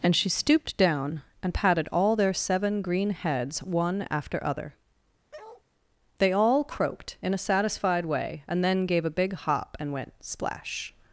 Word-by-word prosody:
And 175 0 +5
she 195 - +4
stooped 300 - +3
down 155 -5 +2 0.2
and 180 -1 -2
patted 175 -6 +3
all 200 +6 +4
their 195 -3 +3
seven 200 +3 0
green 190 +2 0
heads 150 -6 -2
one 175 +2 -1
after 150 -1 -3
other. - - -4 1.4
They 190 -1 +5
all 230 +9 +4
croaked 290 - -4
in 190 - 0
a - - -1
satisfied 190 -3 +1
way, 150 -1 -3
and 175 +2 0
then 185 0 +2
gave 170 -2 +1
a 165 - 0
big 185 +4 0
hop, 155 -4 -2
and 150 -1 -5
went 135 -3 -7
splash - - -6
185 Hz, 160 wpm, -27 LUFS, 165-195 Hz, 1.4 s, And